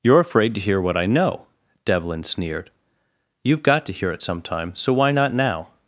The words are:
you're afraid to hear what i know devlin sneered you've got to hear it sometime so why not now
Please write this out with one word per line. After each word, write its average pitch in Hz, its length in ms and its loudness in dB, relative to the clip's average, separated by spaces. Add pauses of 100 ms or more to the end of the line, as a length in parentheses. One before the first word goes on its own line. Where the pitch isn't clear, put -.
you're 131 160 8
afraid 117 360 2
to 104 60 -8
hear 98 200 0
what 90 160 0
i 87 80 0
know 120 420 0 (380)
devlin 85 380 -2
sneered 82 460 -6 (760)
you've 151 200 0
got 143 220 2
to - 80 -8
hear 92 180 -4
it 82 120 -8
sometime 85 540 -6
so - 180 -2
why 139 180 2
not 139 220 0
now 120 360 -2 (180)